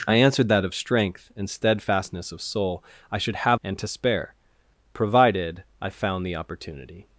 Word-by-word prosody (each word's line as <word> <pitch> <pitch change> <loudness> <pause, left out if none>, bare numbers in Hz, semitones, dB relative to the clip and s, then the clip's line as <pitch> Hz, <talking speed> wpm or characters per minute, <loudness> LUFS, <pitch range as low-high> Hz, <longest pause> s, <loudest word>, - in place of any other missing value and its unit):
I 110 - +5
answered 130 0 +6
that 100 -3 +5
of 95 0 -5
strength 105 -3 -1
and 100 -2 -7
steadfastness 95 -5 -1
of 85 0 -14
soul 95 -4 -3 0.3
I - - -2
should - - -2
have 120 -1 +3
and 95 0 -6
to - - -6
spare, - - -2 0.6
provided 100 -7 +3 0.2
I 95 - -4
found 95 -2 -3
the 90 -1 -5
opportunity. 80 -5 -12
95 Hz, 165 wpm, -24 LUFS, 90-110 Hz, 0.6 s, answered